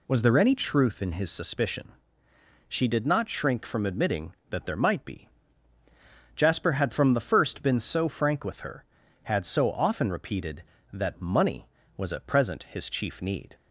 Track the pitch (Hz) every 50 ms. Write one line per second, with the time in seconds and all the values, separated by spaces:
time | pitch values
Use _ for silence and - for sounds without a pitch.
0 | _ - 135 120 110 120 117 143 202 254 269 - - - - 143 135 117 - -
1 | 98 92 82 90 101 - - - - - - - - - - - - - - _
2 | _ _ _ _ _ _ _ _ _ _ _ _ _ _ - - 135 117 117 113
3 | 110 143 175 214 233 - - - - 143 127 113 - - - 113 104 98 90 101
4 | 165 180 90 78 78 85 - _ _ _ - 87 - - 78 90 139 196 214 -
5 | _ - - - - _ _ _ _ _ _ _ _ _ _ _ _ _ _ _
6 | _ - - - _ _ _ - 147 160 165 - - 175 143 139 147 120 - -
7 | 143 135 123 117 - - 226 208 160 - - - - 143 127 117 - - - 165
8 | 165 156 - - 147 147 151 143 - 98 - - - 65 - 143 _ _ _ _
9 | _ _ _ _ _ - 107 101 92 - - 156 135 110 - - 143 196 226 -
10 | 139 101 90 82 - - 104 95 80 80 76 80 - _ _ _ _ _ - 95
11 | 98 90 - - 87 85 95 135 196 175 67 62 - _ _ _ _ _ _ -
12 | 98 87 85 69 _ - - 139 131 98 80 - - - - 92 - - - -
13 | 104 87 - - 90 95 98 76 - - - _ _ _